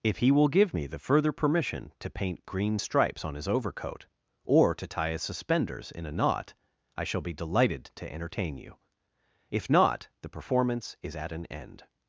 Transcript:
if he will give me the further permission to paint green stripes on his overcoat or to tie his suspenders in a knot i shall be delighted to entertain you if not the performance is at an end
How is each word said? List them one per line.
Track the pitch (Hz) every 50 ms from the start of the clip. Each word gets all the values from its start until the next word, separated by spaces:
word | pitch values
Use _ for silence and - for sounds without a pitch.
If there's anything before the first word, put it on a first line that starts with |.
| -
if | 110 98
he | - 123 127
will | 139 143 151
give | 143 131 185 208 180 -
me | 82 71
the | 67 80
further | 73 - - 139 151 147 156
permission | - - - 147 156 170 135 - - 67 53 - _ _
to | - 92
paint | _ - 101 92 85 - _
green | - - 95 104 107 107
stripes | 104 - - - 143 117 76 - - -
on | 80 71
his | 73 73
overcoat | 90 104 131 120 95 - - - - - - - _ _ _ _ _ _ _ _
or | - 135 160 135 90 82
to | - 92
tie | 85 - 87 80 80
his | 82 82
suspenders | - - 95 - - - 165 170 123 - 65 - - -
in | - - 82
a | 76
knot | 76 87 131 143 73 50 - - - _ _ _ _ _ _ _ _
i | - 85
shall | - - 95
be | 73 87 80
delighted | - 85 80 87 110 131 107 80 67 65 - _
to | - - 73
entertain | - 80 82 85 - - 95 82 143
you | 127 104 - - _ _ _ _ _ _ _ _ _ _ _ _ _ _ _
if | - 107 -
not | - 139 175 185 - 58 - - _ _ _
the | - 80
performance | - 80 - - 127 123 127 123 120 120 - - - _
is | - 78 76
at | 78 78 80
an | 80 82 85
end | - - 76 - 101 92 98 - _ _ _ _